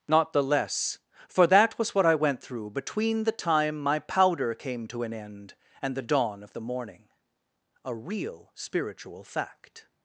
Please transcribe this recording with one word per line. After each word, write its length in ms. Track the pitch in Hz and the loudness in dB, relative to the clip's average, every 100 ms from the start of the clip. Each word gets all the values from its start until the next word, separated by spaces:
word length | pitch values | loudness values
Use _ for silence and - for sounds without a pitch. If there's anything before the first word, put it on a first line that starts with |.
| - | 4
"Not 260 | 160 156 | 2 4
the 100 | 147 | 0
less 560 | 135 143 104 - - - _ - - | 2 0 0 -4 -6 -8 _ -20 -4
for 200 | - 175 | 4 8
that 300 | 190 220 - | 8 6 0
was 180 | - | 0
what 100 | 196 | 2
I 100 | 170 | 4
went 260 | 160 147 131 | 4 2 0
through 300 | - 120 104 | -6 -8 -4
between 520 | 110 - 214 226 220 | -6 -4 -2 0 0
the 80 | 220 | -2
time 480 | 220 175 156 151 151 | -2 0 2 2 0
my 200 | 143 151 | 0 0
powder 540 | - 190 185 156 123 | -2 4 4 4 -2
came 340 | 113 139 120 110 | -2 -6 -6 -6
to 140 | 120 | -6
an 100 | 117 | -6
end 420 | 113 107 104 101 - _ _ | -6 -10 -14 -16 -20 _ _
and 160 | 135 131 | -6 -6
the 60 | |
dawn 400 | 117 143 117 101 | 0 0 0 -4
of 100 | 101 | -12
the 80 | 120 | -10
morning, 480 | 113 123 113 87 _ _ _ _ _ _ _ _ | -6 -8 -8 -14 _ _ _ _ _ _ _ _
a 100 | 135 | -10
real 560 | 117 131 214 123 85 90 | -8 -6 -6 -6 -8 -18
spiritual 680 | - - 180 117 95 95 87 | -16 -4 -4 -4 -8 -14 -16
fact. 640 | 101 160 120 - - - _ _ | -8 -6 -6 -12 -20 -20 _ _